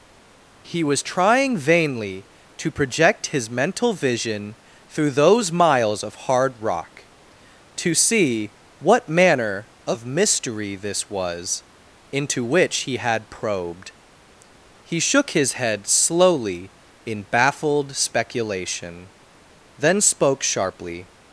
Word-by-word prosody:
He 170 -1 -4
was 145 -3 0
trying 235 +6 +2
vainly 130 - 0 0.3
to 160 - -5
project 145 +3 +2
his 125 -6 -4
mental 195 - -1
vision 115 - -4 0.3
through 150 -2 -2
those 165 - +4
miles 125 - +2
of 105 - -12
hard 130 -1 0
rock 110 0 -7 0.7
to 175 -2 -1
see 120 - +3 0.2
what 205 - +2
manner 120 - +2 0.2
of 115 - -5
mystery 125 - 0
this 100 0 -5
was 90 -2 -5 0.5
into 135 -3 -2
which 155 +2 +1
he 130 - -3
had 115 -3 -3
probed. 95 -3 -7 0.9
He 165 -1 -5
shook 280 - +3
his 140 -8 +2
head 110 -5 -3
slowly 120 - +3 0.3
in 110 -3 -8
baffled 140 - +1
speculation, 95 -8 -4 0.7
then 170 +8 +2
spoke 140 -8 +4
sharply. 90 -1 -3
125 Hz, 110 wpm, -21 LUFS, 105-160 Hz, 0.9 s, those